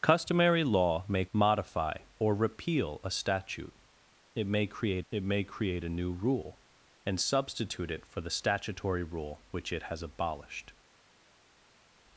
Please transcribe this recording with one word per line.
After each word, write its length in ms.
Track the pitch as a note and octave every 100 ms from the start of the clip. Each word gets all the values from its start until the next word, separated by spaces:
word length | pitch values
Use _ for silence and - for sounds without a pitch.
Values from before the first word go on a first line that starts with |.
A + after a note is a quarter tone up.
Customary 600 | - E3+ - F3 F3 E3+
law 420 | D3 G2+ F2+ E2 F#2+
may 180 | G2 F#2
modify, 580 | G#2 G#2 G#2 - F2 D#2 - - -
or 160 | G#2+
repeal 680 | G2+ A2 - - D#3 E2 D2+
a 60 | F#2+
statute; 680 | - - F#2+ - - - - _ _ _ _ _
it 140 | - G2
may 180 | G#2 G#2
create 400 | - A2 F#2 F2+
it 140 | G#2+
may 180 | F#2+ G2+
create 420 | G2 - G2+ F2+
a 60 | E2+
new 240 | E2+ F2+
rule, 460 | F2+ A2 B2+ - - _ _ _ _
and 160 | - F#2
substitute 720 | - C#3 C#3 - G#2 - E2+
it 160 | D#2+
for 160 | - -
the 80 | E2
statutory 760 | - G#2+ G2+ - F#2 G2+ F2+
rule 400 | E2 D#2+ D2+ D2+ -
which 240 | F2+ -
it 100 | E2
has 200 | - E2
abolished." 680 | D#2+ - E2+ D2 D2 - - - _ _ _ _ _ _ _ _ _ _ _ _ -